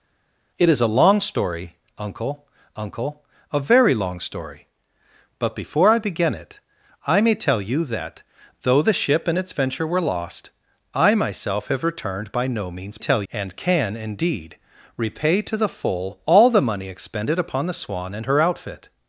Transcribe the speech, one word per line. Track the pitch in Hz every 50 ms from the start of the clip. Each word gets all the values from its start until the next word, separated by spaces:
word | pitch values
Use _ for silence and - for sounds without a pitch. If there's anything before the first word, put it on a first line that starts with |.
| _ _ _ _ _ _ _ _ _ _ _ _
"It | 175 170
is | 151 110
a | 120 110 107
long | 123 151 185 208 208
story, | - - - 120 104 90 85 85 90 - _ _ _ _ _
uncle | - 104 104 95 - 113 120 143 - _ _ _ _ _ _ _
uncle. | 107 107 101 - - 120 143 143 _ _ _ _ _ _ _ -
A | 147
very | 139 147 233 262 254 190 131
long | 107 98 90 92 85
story. | - - - 92 80 78 71 76 _ _ _ _ _ _ _ _ _ _ _ _ _ _ _
But | _ 120 113 -
before | 113 - - - 147 175 208
I | 226 226
begin | 202 208 165 165 170 156 104
it, | 80 78 _ - - _ _ _ _ _ _ _ _ _
I | - 156 196
may | 220 226 220
tell | 220 - 156 123 104
you | 98 98 123 156 165
that, | 123 117 87 80 82 _ - _ _ _ _ - - _ _ -
though | 127 127 143
the | 160 214 196
ship | - - - 143 160 -
and | 170 160
its | 180 185 -
venture | - - 135 131 - - 165
were | 156 175 185
lost, | 175 135 92 87 85 87 - - - - _ _ _ _ _ _ _ _ -
I | 131 156 196 226
myself | 214 151 107 95 - - 110 95 104 -
have | - 139 127 156
returned | 165 160 - - 101 95 98 110 -
by | - 123 127
no | 131 123 110 98 92
means | 87 92 95 101 107
tell; | - - - 135 110 101 -
and | - 110 98 95 -
can, | - - 180 185 160 120 98 104
indeed, | 113 110 110 107 101 160 175 143 90 78 80 - _ _ _ _ - - _ _
repay | - 117 110 - - - 151 175 208 214
to | - 226
the | 208 220 190
full | - - - 117 92 90 92 95 - _ _
all | - 165 196 233 254
the | 233 208 143
money | 117 104 98 98 95
expended | 92 - - - - 107 107 123 160
upon | 175 - - - 131 151
the | 180 170
Swan | - - - 101 90 90 92 98
and | 107 110
her | 127 139 147
outfit. | 160 180 160 - - - 82 - - _ _ _ _